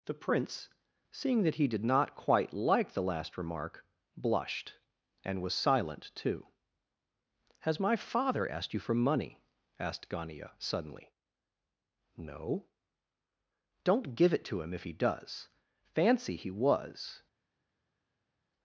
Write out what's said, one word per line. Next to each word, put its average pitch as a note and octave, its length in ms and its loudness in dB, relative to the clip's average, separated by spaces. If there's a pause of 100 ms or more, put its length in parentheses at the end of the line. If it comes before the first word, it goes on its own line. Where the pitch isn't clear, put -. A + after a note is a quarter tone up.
The - 100 -6
prince, - 540 -2 (420)
seeing B3 320 2
that D#3 120 4
he C#3+ 120 4
did G#2+ 160 0
not C3 320 2
quite - 380 2
like D#3 400 2
the F#2+ 100 0
last E2+ 340 -2
remark, E2 480 -6 (320)
blushed, A2+ 580 -2 (480)
and F#2+ 200 -2
was F#2 100 -2
silent G#2+ 640 0
too. - 320 -4 (1120)
"Has D#3+ 200 0
my G3 160 2
father A3+ 540 0
asked D#2+ 240 -6
you G#2+ 60 -2
for A#2 160 0
money?" A#2+ 480 0 (340)
asked - 320 -6
Gania, D#2+ 480 -8
suddenly. D2+ 540 -6 (1040)
"No." D#2 520 -6 (1120)
"Don't F#3 320 2
give E3+ 180 6
it C#3+ 120 0
to F2+ 180 -2
him E2 100 -4
if F2 120 -8
he E2+ 80 -6
does. - 560 -2 (440)
Fancy, G3+ 420 2
he F#2+ 140 -8
was G#2 720 0 (1400)